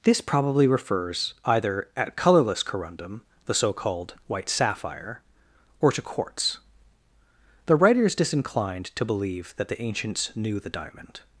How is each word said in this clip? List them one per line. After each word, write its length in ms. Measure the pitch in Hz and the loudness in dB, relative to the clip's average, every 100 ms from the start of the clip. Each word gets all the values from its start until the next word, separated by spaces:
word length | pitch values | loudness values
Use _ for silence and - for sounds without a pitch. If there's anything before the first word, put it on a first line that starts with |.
This 180 | - 240 | 4 2
probably 460 | - 143 139 139 135 | 0 0 2 4 4
refers 640 | 131 - 95 87 87 - - | 4 0 -2 -2 -6 -6 -6
either 440 | 123 117 104 98 - | 0 2 2 -4 -6
at 200 | - 117 | -6 -6
colorless 480 | - 180 180 110 90 | 2 6 6 4 -2
corundum, 580 | - 98 82 82 87 107 _ _ | -4 -6 -8 -12 -12 -14 _ _
the 80 | - | -4
so 180 | 110 107 | 0 0
called 440 | 95 110 87 87 - - | 0 -4 -4 -8 -16 -8
"white 220 | 98 - | -6 -4
sapphire," 720 | - 117 101 82 73 90 117 _ _ _ _ _ _ | 0 0 0 -8 -10 -12 -14 _ _ _ _ _ _
or 120 | 147 | 2
to 100 | - | 2
quartz. 560 | - - - - - - _ _ _ _ _ _ _ _ _ _ - | -6 -6 -6 -4 -4 -4 _ _ _ _ _ _ _ _ _ _ 2
The 80 | |
writer 300 | 156 190 247 | 6 6 6
is 100 | 214 | 2
disinclined 720 | - 160 147 - 123 98 90 92 | 2 0 0 -2 -2 -2 -6 -10
to 100 | - | -6
believe 480 | 117 104 98 90 87 - | -2 0 -2 -4 -10 -8
that 100 | 101 | -6
the 140 | 107 | -4
ancients 500 | 117 101 110 - - | -4 -4 -6 -6 -6
knew 240 | 113 110 101 | -4 -4 -4
the 100 | - | -6
diamond. 520 | 85 78 - - - _ _ | -10 -10 -16 -20 -20 _ _